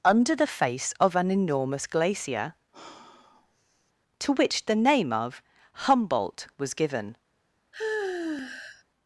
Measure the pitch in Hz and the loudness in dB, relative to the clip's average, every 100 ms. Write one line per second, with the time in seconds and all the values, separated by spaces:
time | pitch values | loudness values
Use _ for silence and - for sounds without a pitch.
0 | 180 220 247 311 294 - 135 127 - - | 6 4 4 2 0 2 -2 -2 -8 2
1 | 190 180 180 196 185 139 131 139 - 165 | 2 4 2 2 2 0 0 -4 -2 0
2 | 170 202 - 117 127 - _ - - - | 0 -2 -6 -6 -6 -10 _ -20 -20 -20
3 | - - - _ _ _ _ _ _ _ | -20 -20 -20 _ _ _ _ _ _ _
4 | _ _ - 269 285 - - 220 240 294 | _ _ 0 2 2 0 0 2 4 4
5 | 151 110 120 - _ _ _ - - 254 | 2 -2 -4 -8 _ _ _ -6 2 2
6 | 202 123 95 - - - 139 - 156 131 | 4 0 -2 -8 -18 -8 -8 -2 -2 -2
7 | 104 117 _ _ _ _ _ - 440 427 | -6 -14 _ _ _ _ _ -8 -4 -4
8 | 392 359 330 294 262 - - - _ _ | -4 -6 -6 -6 -10 -14 -16 -20 _ _